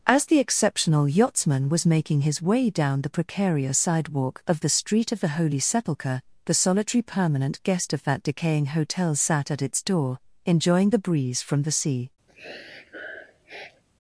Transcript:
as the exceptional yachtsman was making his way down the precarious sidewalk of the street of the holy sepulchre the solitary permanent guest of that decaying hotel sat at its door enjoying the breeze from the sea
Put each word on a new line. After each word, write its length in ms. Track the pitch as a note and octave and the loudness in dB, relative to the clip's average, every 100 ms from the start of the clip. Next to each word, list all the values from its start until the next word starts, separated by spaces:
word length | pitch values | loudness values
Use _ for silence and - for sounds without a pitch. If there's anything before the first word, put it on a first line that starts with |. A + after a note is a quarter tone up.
| - | 4
as 180 | C4+ | 2
the 140 | - D#4 | 4 2
exceptional 680 | B3 - G#3+ - - D3+ C#3+ | 2 2 0 0 2 2 4
yachtsman 600 | D#3+ A#3+ - E3+ C3+ C#3 | 2 2 2 0 0 0
was 160 | E3 | 2
making 360 | E3+ D#3+ - D3+ | 2 2 2 0
his 200 | D3 D3 | 0 -2
way 300 | E3+ A#3+ B3 | 0 0 0
down 320 | - C#3+ C#3 | 0 0 0
the 60 | D3 | -2
precarious 680 | - D#3+ - G3 D3+ C3 C3+ | -4 -4 -2 0 0 0 0
sidewalk 680 | - D#3+ D3 C#3+ C3 - - | 0 0 -2 -2 -4 -4 -2
of 140 | E3 | 0
the 80 | D3+ | 0
street 420 | - - G#3+ A3+ | -2 0 -2 -2
of 80 | G#3+ | -2
the 80 | E3+ | -2
holy 320 | D3+ D#3+ C#3+ | 0 0 0
sepulchre 640 | - A#3 G3+ D3 C3+ C3 - - - | 0 -2 -2 -4 -4 -4 -8 -12 -2
the 80 | |
solitary 480 | E3 F#3 F#3+ G#3 A#3+ | 0 2 2 2 -2
permanent 600 | - G3+ F3 C#3 C3+ - | 0 0 2 2 0 -2
guest 280 | - F3+ - | -2 -2 -2
of 120 | D3 | -4
that 200 | - C3+ | -2 -2
decaying 440 | - C#3 E3+ D3+ C#3 | -2 -2 0 0 0
hotel 460 | D#3+ D3+ - F3 | -2 -2 -2 -2
sat 380 | D3 - D3+ C#3 | 0 0 0 -2
at 100 | C#3+ | -4
its 200 | C3+ - | -4 -4
door 380 | - F#3 C3 B2+ - - - | -2 0 0 -4 -14 -8 2
enjoying 440 | E3+ F3 F3+ G3+ | 2 4 4 4
the 140 | G#3+ | 2
breeze 400 | F#3 D#3+ B2+ B2 | 0 0 0 -4
from 220 | - C#3+ | -2 -2
the 100 | D3 | 0
sea 380 | D3 D#3+ B2+ B2+ _ _ - - - - - - - - - - _ _ - F5 _ _ _ | -2 -2 -4 -6 _ _ -20 -16 -16 -18 -20 -18 -16 -16 -16 -20 _ _ -18 -18 _ _ _